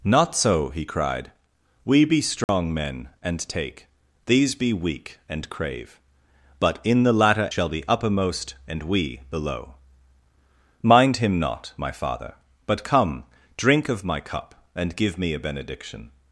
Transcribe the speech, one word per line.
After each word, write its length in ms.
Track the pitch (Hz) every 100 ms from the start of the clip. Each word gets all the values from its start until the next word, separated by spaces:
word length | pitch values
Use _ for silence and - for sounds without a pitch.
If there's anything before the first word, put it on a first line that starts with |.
"Not 320 | 98 131 165
so," 340 | - 117 82 67
he 140 | 80
cried. 480 | 76 - 71 64 - _ _ _ _ _
"We 200 | - 139
be 160 | 151 160
strong 520 | - - 110 95 85
men, 360 | 80 73 64 64 _
and 180 | 90 85
take; 480 | - 92 69 - _ _ _ _
these 300 | - 127 139
be 180 | - 123
weak, 460 | 101 85 73 - - -
and 180 | 78 -
crave; 500 | - 76 62 - - _ _ _ _ _ _
but 200 | 87 -
in 200 | 107 123
the 100 | 123
latter 360 | 110 107 107 101
shall 180 | - 85
be 160 | 80 78
uppermost 680 | 113 113 98 95 85 - - -
and 160 | 80
we 380 | 76 98 73 62 -
below. 440 | 80 73 62 - - _ _ _ _ _ _ _ _ _ _
Mind 340 | 113 120 135 113
him 220 | 110 90
not, 340 | 71 60 - -
my 140 | 69
father; 440 | - 69 60 - - _ _ -
but 160 | 104
come, 400 | - 135 95 65 - _ _ -
drink 320 | 123 147 143
of 140 | 110
my 160 | 92 73
cup, 340 | - 73 - - _ -
and 200 | 87 82
give 220 | 107 92
me 160 | 87
a 60 | 76
benediction." 720 | 78 71 64 65 - 53 57 _ _